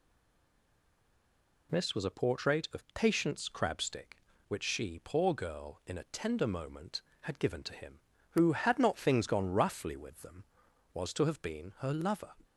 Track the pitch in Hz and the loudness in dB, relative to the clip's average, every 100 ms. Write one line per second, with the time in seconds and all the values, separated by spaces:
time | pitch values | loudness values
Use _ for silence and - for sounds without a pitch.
0 | _ _ _ _ _ _ _ _ _ _ | _ _ _ _ _ _ _ _ _ _
1 | _ _ _ _ _ _ _ 165 - - | _ _ _ _ _ _ _ 0 0 -2
2 | 95 - 123 127 143 151 - - _ - | -2 0 0 2 2 2 -2 -10 _ 2
3 | 226 - 156 - - - 85 76 - - | 2 2 -2 -4 -8 -2 -2 0 -6 -6
4 | - - _ _ _ 104 - - 104 82 | -14 -20 _ _ _ -4 -2 -2 -4 -6
5 | - 151 185 151 87 73 73 - - 90 | -2 2 2 2 -4 -6 -12 -14 -10 -8
6 | - - 220 240 131 90 71 71 82 - | -8 -4 -2 2 2 0 -4 -12 -10 -12
7 | _ _ - 143 131 76 - - - - | _ _ -10 -2 -2 -2 -10 -12 -16 -18
8 | _ _ _ 165 170 135 233 247 240 - | _ _ _ 4 4 6 2 4 4 4
9 | - 127 104 104 95 95 185 - 85 69 | 4 4 4 0 2 2 2 0 -6 -6
10 | 71 - 78 85 - _ _ _ _ 82 | -12 -14 -18 -18 -20 _ _ _ _ -6
11 | 90 - 151 151 85 76 87 - 135 156 | -4 2 0 0 -6 -8 -12 -6 -4 0
12 | 180 208 - - - | 0 -2 -6 -18 -20